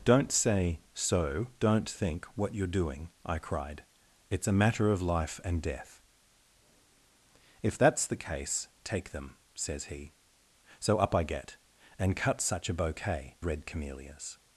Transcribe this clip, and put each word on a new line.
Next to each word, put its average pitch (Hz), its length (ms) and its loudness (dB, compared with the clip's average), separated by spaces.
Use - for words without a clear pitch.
'Don't 127 280 6
say 92 480 2
so, 87 520 0
don't, 107 280 4
think 85 380 -4
what 101 200 -2
you're 95 240 0
doing!' 78 320 -2
I 82 140 -4
cried; 76 460 -6
'it's 95 160 -2
a 98 120 6
matter 104 300 6
of 101 100 4
life 85 440 0
and 87 180 0
death!' - 400 -8
'If - 160 0
that's 151 300 4
the 120 80 -2
case, 76 520 -6
take - 280 -4
them,' 69 260 -12
says 73 300 -6
he. 73 280 -12
So 104 200 4
up 98 140 2
I 85 100 4
get, 76 340 -6
and 95 180 2
cut - 240 -2
such - 300 -2
a 90 40 -2
bouquet 80 720 -4
red 76 220 -4
camellias! 69 720 -10